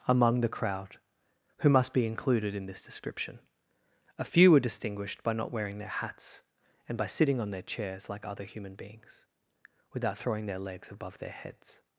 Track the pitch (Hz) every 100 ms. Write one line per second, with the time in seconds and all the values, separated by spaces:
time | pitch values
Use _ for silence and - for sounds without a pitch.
0 | - 123 120 123 117 - 110 95 95 -
1 | _ _ _ _ _ _ 147 139 127 135
2 | 113 113 - 117 104 101 95 95 - -
3 | - - - 117 _ _ _ _ _ _
4 | _ - - 165 185 151 120 - 113 101
5 | 101 - 120 113 113 113 104 101 101 -
6 | 110 - - - _ _ _ _ - 110
7 | 101 - 147 131 104 95 - - 98 95
8 | - 104 104 101 101 110 98 98 104 110
9 | - - _ _ _ _ _ _ _ 127
10 | 113 98 127 107 107 95 98 92 - 101
11 | 92 - 92 - - - - - _